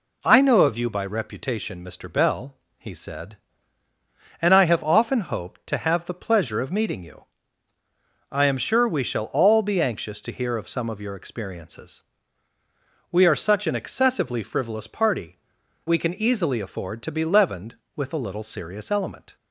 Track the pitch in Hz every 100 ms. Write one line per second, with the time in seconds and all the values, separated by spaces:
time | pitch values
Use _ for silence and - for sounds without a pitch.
0 | _ _ 160 233 277 226 147 110 120 107
1 | 98 107 110 98 - 113 - 87 90 -
2 | 90 107 160 90 131 _ _ _ 110 87
3 | - 78 87 104 _ _ _ _ _ _
4 | _ _ _ - 170 190 170 170 151 180
5 | 233 254 180 104 87 _ - 139 160 170
6 | 165 175 - 220 131 110 135 196 220 104
7 | 85 - _ _ _ _ _ _ _ _
8 | _ _ _ 143 143 131 - 233 240 156
9 | 123 113 110 139 190 220 208 196 139 107
10 | - 104 - - 123 117 101 131 117 104
11 | 101 98 - - 101 87 78 - - -
12 | _ _ _ _ _ _ _ _ _ _
13 | _ 175 180 147 - 202 170 123 - -
14 | 262 - 127 120 101 143 113 110 - -
15 | 220 147 87 _ _ _ _ _ - 165
16 | 170 180 220 226 160 120 95 - 92 113
17 | - 151 160 202 170 95 107 - _ -
18 | 135 156 110 98 110 - 85 101 - 208
19 | 160 85 - - _